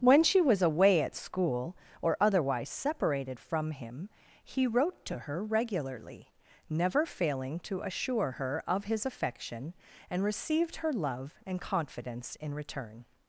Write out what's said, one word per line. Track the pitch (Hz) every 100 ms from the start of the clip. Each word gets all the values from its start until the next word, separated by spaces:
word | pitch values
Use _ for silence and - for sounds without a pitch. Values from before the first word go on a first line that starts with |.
When | 254 285
she | 320 381
was | 302 196
away | 175 151 196 175
at | 135
school | - - 185 175 123 131 - - -
or | 165 -
otherwise | 214 196 135 123 131
separated | - 277 320 175 139 131 127
from | - 160 156
him, | 135 117 123 196 _ _ -
he | - -
wrote | 254 226 330 -
to | - 127
her | - 151
regularly, | 214 220 240 190 135 123 85 - - _ _ - _
never | 156 180 269
failing | 320 - 160 135 131 170
to | - 190
assure | 190 - - 240 147 123
her | 131 143
of | - 190
his | 202 220
affection, | - - 135 - - 113 143 - - - -
and | 180
received | 202 208 - 311 330 -
her | 320
love | 254 147 123 139 -
and | - 180
confidence | - 185 151 - 123 117 - -
in | 151
return. | 143 147 143 113 110 120 _